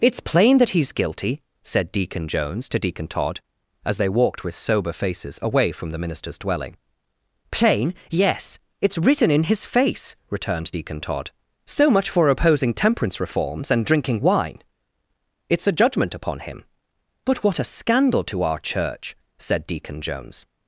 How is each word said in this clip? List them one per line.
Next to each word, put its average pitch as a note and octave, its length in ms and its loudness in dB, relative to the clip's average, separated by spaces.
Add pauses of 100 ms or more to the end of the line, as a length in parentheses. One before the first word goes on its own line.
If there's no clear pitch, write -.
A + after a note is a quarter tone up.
"It's B3 180 4
plain A#3 380 4
that B3 140 4
he's D#3 220 2
guilty," G2+ 480 -2 (220)
said F#2 280 0
Deacon F2+ 360 -2
Jones D#2+ 420 -4
to A#2 100 -2
Deacon E2+ 280 -4
Todd, D#2 320 -4 (460)
as G2+ 120 0
they G2 120 0
walked A2 340 0
with F2 120 -6
sober F#2+ 380 0
faces F2+ 500 -4
away A2+ 280 0
from E2 200 -8
the D#2+ 80 -6
minister's E2 400 -6
dwelling. E2+ 360 -4 (760)
"Plain? D#3+ 420 2 (160)
Yes E3+ 480 0 (240)
it's - 160 0
written A3 320 4
in D3+ 140 4
his F#3+ 200 0
face," - 520 -2 (160)
returned E2+ 420 -4
Deacon D#2 300 -6
Todd. C#2+ 320 -6 (340)
"So D4 240 4
much G3 180 4
for E3 200 4
opposing C3+ 440 4
temperance G#3 460 0
reforms D#2 540 -2
and A#2 120 2
drinking B2+ 360 0
wine. C3 420 0 (880)
It's - 160 2
a G3+ 60 4
judgment D#3+ 420 2
upon D#2 240 -6
him." C#2 260 -12 (600)
"But - 180 0
what G#3 160 2
a D#3 60 0
scandal A#3 580 2
to F2+ 220 -2
our D#2+ 160 -2
church!" - 560 -6 (200)
said E2 300 -4
Deacon D2+ 340 -6
Jones. C2+ 460 -8 (220)